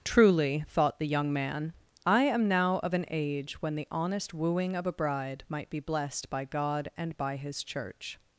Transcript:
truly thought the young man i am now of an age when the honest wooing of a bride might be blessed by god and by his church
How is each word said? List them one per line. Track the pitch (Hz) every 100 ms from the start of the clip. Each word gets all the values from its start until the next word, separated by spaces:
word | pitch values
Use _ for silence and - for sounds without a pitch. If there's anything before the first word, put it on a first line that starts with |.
truly | - - 214 170 143 147 151
thought | - 147 -
the | 151
young | 147 147
man | 143 135 151 160 - - _
i | - 220
am | 277 233 214
now | 185 180 185
of | 175
an | 175 -
age | 160 147 143 139 -
when | 160
the | 151 -
honest | 160 175 202 -
wooing | 160 165 175 185
of | 180 180
a |
bride | - 151 139 135 135 -
might | 151 -
be | 151
blessed | 143 156 143 - -
by | 135
god | 135 147 147 147 147 -
and | 165 -
by | 139 139
his | 143 143
church | - 139 101 - - - _